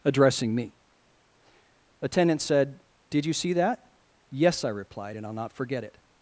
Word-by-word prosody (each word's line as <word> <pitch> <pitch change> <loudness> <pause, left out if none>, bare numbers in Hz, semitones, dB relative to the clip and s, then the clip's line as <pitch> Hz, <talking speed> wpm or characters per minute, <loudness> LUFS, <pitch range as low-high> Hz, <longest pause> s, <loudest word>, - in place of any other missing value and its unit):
Addressing 135 -4 +4
me, 120 -3 -3 1.3
attendant 170 -4 +3
said, 140 -2 +2 0.3
"Did 145 0 +1
you 165 - +1
see 175 +4 0
that?" 180 +8 0 0.4
"Yes," 165 +6 +3
I - - 0
replied, 100 +1 -9
"and 110 0 -10
I'll 105 - -9
not 110 0 -7
forget 130 -3 -5
it." 105 - -16
135 Hz, 155 wpm, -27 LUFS, 110-155 Hz, 1.3 s, Addressing